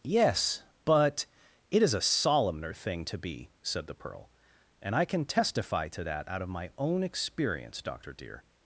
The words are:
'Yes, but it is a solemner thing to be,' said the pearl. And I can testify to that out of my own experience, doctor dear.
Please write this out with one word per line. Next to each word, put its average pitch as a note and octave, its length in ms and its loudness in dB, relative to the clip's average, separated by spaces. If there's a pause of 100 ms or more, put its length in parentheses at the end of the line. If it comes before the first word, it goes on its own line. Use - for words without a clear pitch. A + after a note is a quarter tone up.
'Yes, F3 600 2 (200)
but D3+ 420 4 (440)
it A3 140 4
is D3+ 100 4
a F#2+ 80 2
solemner F2+ 720 2
thing E2+ 320 -4
to - 120 -6
be,' C#2 320 -8 (120)
said - 260 -6
the - 60 -12
pearl. - 360 -12 (520)
And G2+ 140 -4
I E3 100 2
can E3+ 200 -2
testify G2+ 640 0
to - 140 -8
that D2+ 240 -6
out F#2 140 -6
of F#2 80 -6
my F2+ 280 -8
own E3+ 260 0
experience, F#2+ 760 -4
doctor C#2 320 -10
dear. B1 300 -14 (220)